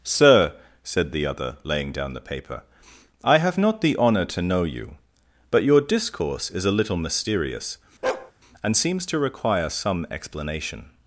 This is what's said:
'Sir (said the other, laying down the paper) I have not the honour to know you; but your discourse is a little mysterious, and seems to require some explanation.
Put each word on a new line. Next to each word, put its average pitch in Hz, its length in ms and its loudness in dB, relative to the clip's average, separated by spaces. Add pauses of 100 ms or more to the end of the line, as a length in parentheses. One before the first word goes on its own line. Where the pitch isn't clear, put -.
'Sir 120 500 6 (300)
(said 78 280 -2
the 73 160 -2
other, 65 380 -6
laying 73 260 -2
down 67 220 -6
the 60 80 -10
paper) 67 420 -10 (600)
I 147 140 6
have 180 200 0
not 214 220 2
the 156 160 2
honour 110 300 4
to - 140 -6
know 90 220 0
you; 58 320 -6 (560)
but 120 140 2
your 143 160 6
discourse 139 720 -4
is 92 140 -6
a 98 60 2
little 104 240 0
mysterious, 80 840 -4 (840)
and 110 140 -2
seems 180 300 -2
to 165 140 -4
require 110 500 -2
some 87 420 -4
explanation. 76 760 -10 (200)